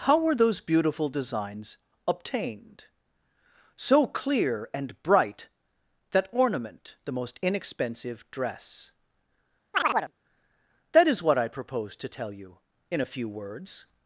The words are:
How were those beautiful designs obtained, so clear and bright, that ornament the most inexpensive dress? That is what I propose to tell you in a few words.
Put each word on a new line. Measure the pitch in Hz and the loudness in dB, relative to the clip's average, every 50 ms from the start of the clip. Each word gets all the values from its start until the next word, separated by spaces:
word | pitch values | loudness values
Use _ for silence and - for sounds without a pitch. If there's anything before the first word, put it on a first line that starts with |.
| - | 6
How | 262 294 | 4 4
were | 330 320 320 302 | 4 4 2 4
those | 226 226 233 202 - | 4 4 2 2 -2
beautiful | - - 160 165 156 160 - - 156 143 | -2 2 2 4 4 2 0 0 -4 -2
designs | 135 147 131 - 120 110 101 101 101 104 107 - - _ _ _ _ _ _ | -2 -2 -2 -2 -2 -2 -4 -6 -10 -8 -8 -8 -10 _ _ _ _ _ _
obtained, | - 240 - - - - 233 185 127 107 101 - - - - - _ _ _ _ _ _ _ _ _ _ _ _ _ _ _ _ _ _ | -2 -2 -2 -4 -6 -4 -4 -4 -6 -8 -10 -16 -20 -20 -20 -20 _ _ _ _ _ _ _ _ _ _ _ _ _ _ _ _ _ _
so | - - - 254 302 277 | -2 4 6 6 6 6
clear | - - - - 277 285 247 170 131 117 104 110 - - | 4 -2 -6 -4 0 0 2 2 0 0 -2 -6 -8 -6
and | 139 139 123 107 _ - | -6 -6 -8 -10 _ 2
bright, | 151 202 180 131 104 101 - - _ _ _ _ _ _ _ _ _ _ _ _ _ | 6 6 6 6 2 -4 -14 -18 _ _ _ _ _ _ _ _ _ _ _ _ _
that | - 190 190 - | 0 0 0 2
ornament | - 240 254 247 190 131 117 107 90 - _ - - _ _ | 0 0 2 2 0 -2 -4 -6 -12 -16 _ -20 -20 _ _
the | 151 | -4
most | 127 127 127 117 - - | -4 -4 -4 -6 -8 -2
inexpensive | - 180 196 196 - - - - 135 117 117 - - 123 117 107 - _ | -2 -2 -2 0 -4 -6 -4 -2 -4 -4 -4 -6 -6 -8 -8 -10 -14 _
dress? | - 135 127 113 95 - - - - - - - _ _ _ _ _ _ _ _ _ _ _ _ _ _ _ _ - 381 285 285 233 220 160 - _ _ _ _ _ _ _ _ _ _ _ _ _ _ _ _ - | -6 -4 -4 -4 -4 -6 -6 -6 -6 -6 -8 -10 _ _ _ _ _ _ _ _ _ _ _ _ _ _ _ _ -4 -2 0 2 0 0 -2 -2 _ _ _ _ _ _ _ _ _ _ _ _ _ _ _ _ 6
That | - 349 320 | 6 6 6
is | 247 - | 2 2
what | 165 160 139 | 4 4 4
I | 127 117 117 | 4 2 -2
propose | - 139 120 - 135 120 107 101 - | -4 -10 -10 -4 -4 -4 -4 -4 -8
to | - - | -8 -8
tell | 123 - - 120 107 | -8 -6 -8 -8 -8
you | 101 98 98 92 90 _ _ _ _ _ _ _ | -8 -12 -16 -18 -20 _ _ _ _ _ _ _
in | 175 156 | -4 -4
a | 131 - | -2 -4
few | - 131 120 | -4 -6 -6
words. | 110 104 107 101 101 104 135 190 - - - - _ _ _ _ | -6 -6 -8 -10 -10 -10 -8 -8 -8 -8 -8 -10 _ _ _ _